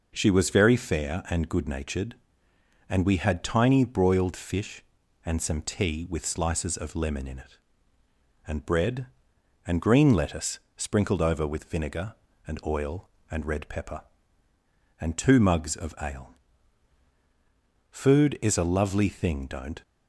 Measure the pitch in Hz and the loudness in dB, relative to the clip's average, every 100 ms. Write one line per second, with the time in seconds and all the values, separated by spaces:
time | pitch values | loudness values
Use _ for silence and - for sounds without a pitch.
0 | _ - 113 92 87 101 107 123 - 80 | _ 0 4 4 4 4 6 4 0 -4
1 | 73 85 - 85 78 90 73 67 69 90 | -4 -8 -4 -4 0 -2 -2 -8 -6 -6
2 | 110 - _ _ _ _ _ _ _ 95 | -8 -12 _ _ _ _ _ _ _ 0
3 | 90 92 104 87 - 113 123 135 120 98 | 2 2 0 -2 -2 2 4 4 2 2
4 | 92 95 92 - - 95 104 - _ _ | 2 4 0 -4 -6 -6 -6 -16 _ _
5 | _ _ - 80 - 78 - - 92 78 | _ _ -6 -4 -2 -4 -6 -4 -2 -2
6 | 87 80 - - 82 80 90 - 78 82 | -6 -6 -6 -2 -2 -2 -4 -6 -6 -4
7 | 80 71 65 65 - _ _ _ _ _ | -4 -4 -8 -12 -16 _ _ _ _ _
8 | _ _ _ _ - 76 - 85 95 127 | _ _ _ _ -8 -8 0 0 0 -4
9 | 127 _ _ _ _ _ - 87 101 127 | -12 _ _ _ _ _ -4 0 4 6
10 | 151 95 69 82 - - _ - - 107 | 6 4 2 -6 -10 -10 _ -14 -2 0
11 | 98 92 82 78 76 76 - 85 76 82 | 2 2 2 2 -2 -4 -6 -6 -4 -6
12 | 101 - _ _ - 78 78 76 73 87 | -10 -12 _ _ -10 -8 -4 -4 -4 -8
13 | _ _ _ 78 76 76 - - - 78 | _ _ _ -6 -4 -6 -6 -12 -10 -14
14 | _ _ _ _ _ _ _ _ _ _ | _ _ _ _ _ _ _ _ _ _
15 | 82 82 - 131 98 85 76 - 87 - | -6 -2 4 6 6 2 -2 -10 -10 -8
16 | 73 67 64 _ _ _ _ _ _ _ | -10 -10 -16 _ _ _ _ _ _ _
17 | _ _ _ _ _ _ _ _ _ - | _ _ _ _ _ _ _ _ _ -2
18 | 131 143 147 - 110 - 85 92 101 98 | 4 6 4 2 -2 0 0 2 2 2
19 | 101 - 90 71 65 67 71 82 _ _ | 0 0 -4 -2 -8 -10 -10 -12 _ _